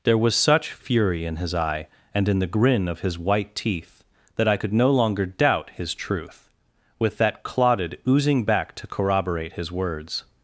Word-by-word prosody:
There 115 -1 +5
was 115 -1 +3
such 150 +7 +4
fury 100 -10 0
in 80 -1 -5
his 90 +1 -4
eye 80 -1 -2 0.3
and 100 -1 +1
in 100 -2 +2
the 95 - 0
grin 110 +1 +3
of 85 -1 -6
his 90 -3 -3
white 100 +3 -1
teeth 95 -8 -5 0.3
that 110 - +1
I 105 -1 +4
could 105 0 -5
no 125 +5 +4
longer 110 -7 +2
doubt 95 +1 +1
his - - -5
truth, - - -7 0.5
with 110 -2 -1
that 110 -2 +1
clotted 120 -9 +1
oozing 140 -2 +4
back - - 0
to - - -11
corroborate 95 -5 -1
his 85 0 -7
words. 85 -3 -4
100 Hz, 185 wpm, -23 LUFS, 85-115 Hz, 0.5 s, There